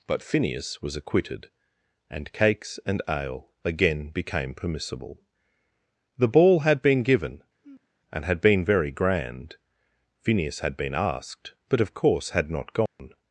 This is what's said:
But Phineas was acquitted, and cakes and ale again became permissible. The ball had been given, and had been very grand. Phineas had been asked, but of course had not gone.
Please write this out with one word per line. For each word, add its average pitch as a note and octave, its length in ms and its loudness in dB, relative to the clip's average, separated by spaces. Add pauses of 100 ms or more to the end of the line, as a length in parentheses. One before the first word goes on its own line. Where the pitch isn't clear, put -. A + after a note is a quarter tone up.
But D#2 160 -2
Phineas C#2+ 580 -2
was D2 140 -6
acquitted, - 540 -4 (600)
and D2+ 240 -8
cakes - 520 0
and G2 220 0
ale C2+ 420 -6 (140)
again D#2+ 460 0
became D#2 440 -4
permissible. C#2+ 680 -8 (960)
The B2 100 4
ball E3 320 8
had D3 220 2
been C3+ 220 4
given, F2 400 0 (680)
and D#2 140 -6
had F2 160 0
been G2 220 6
very E2 280 2
grand. C#2 640 -4 (640)
Phineas F2 400 0
had D2+ 160 -4
been C#2 180 -6
asked, D2 600 -6 (160)
but A#2+ 100 0
of G#2 140 0
course F#2+ 360 2
had D#2+ 200 -2
not D2+ 240 -6
gone. - 380 -4 (180)